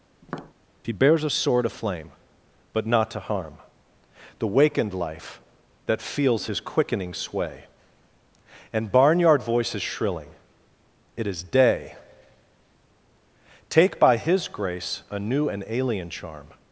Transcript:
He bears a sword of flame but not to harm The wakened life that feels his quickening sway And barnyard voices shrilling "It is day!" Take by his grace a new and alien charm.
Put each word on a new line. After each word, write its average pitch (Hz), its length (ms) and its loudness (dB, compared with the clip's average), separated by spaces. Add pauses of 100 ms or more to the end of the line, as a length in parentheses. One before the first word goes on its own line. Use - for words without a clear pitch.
(840)
He 117 60 -4
bears 147 320 6
a 151 80 -2
sword 123 340 2
of 110 60 0
flame 87 400 -6 (600)
but 110 140 -2
not 113 240 2
to 107 100 -6
harm 90 360 -4 (800)
The 117 80 -2
wakened 120 480 2
life 85 480 -8 (460)
that 110 120 0
feels 127 460 0
his 104 160 -6
quickening 98 540 -2
sway 87 540 -6 (1040)
And 110 180 -4
barnyard 151 500 4
voices 117 400 -2
shrilling 82 500 -4 (840)
"It 113 100 -6
is 92 160 -4
day!" 95 540 2 (1700)
Take 175 280 4
by 127 200 6
his 170 320 -2
grace 90 600 -6
a 101 120 -6
new 131 260 -2
and 101 220 -4
alien 113 400 -2
charm. 76 400 -12 (240)